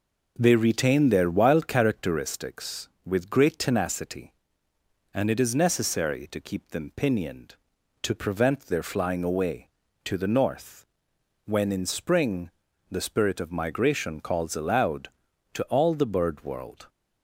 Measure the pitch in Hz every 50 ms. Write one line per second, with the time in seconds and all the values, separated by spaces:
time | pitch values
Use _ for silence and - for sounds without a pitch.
0 | _ _ _ _ _ _ _ - 117 120 120 113 113 113 110 - - 127 135 147
1 | 151 131 107 92 90 87 85 98 110 131 147 165 - - - 127 113 110 104 _
2 | - 95 82 76 67 - - - - 64 - - - - - - - _ _ _
3 | _ 87 92 92 87 98 - 127 139 160 - _ - 147 123 107 90 85 - -
4 | - _ - 76 71 - _ _ _ _ _ _ _ _ _ _ _ _ _ _
5 | _ _ _ 101 104 107 113 107 131 117 117 139 175 175 - - 110 - - 101
6 | 82 76 69 64 71 - - 78 - - 101 92 _ _ - 85 76 71 _ -
7 | 143 143 127 104 85 69 64 65 62 - - _ _ _ _ _ _ _ _ _
8 | - - 107 _ - 107 98 98 120 135 143 - - - 92 82 78 - - 101
9 | 90 90 92 87 87 87 90 92 92 87 71 58 - _ _ _ _ _ _ _
10 | _ - 101 87 95 98 113 131 131 87 65 - - - - - _ _ _ _
11 | _ _ _ _ _ _ _ _ _ - 104 104 104 101 98 95 92 - - -
12 | _ - 175 175 151 120 95 90 87 87 _ _ _ _ _ _ _ _ 92 92
13 | - - _ 117 107 98 90 - 90 80 87 82 80 82 - - 113 147 143 -
14 | - 87 78 78 - - 92 85 82 80 - 80 78 82 107 127 120 87 76 71
15 | - - _ _ _ _ _ _ _ _ _ - - - 117 131 156 170 165 143
16 | 147 113 95 92 85 85 76 71 - 71 65 64 64 57 - _ - _ _ _
17 | _ _ _ _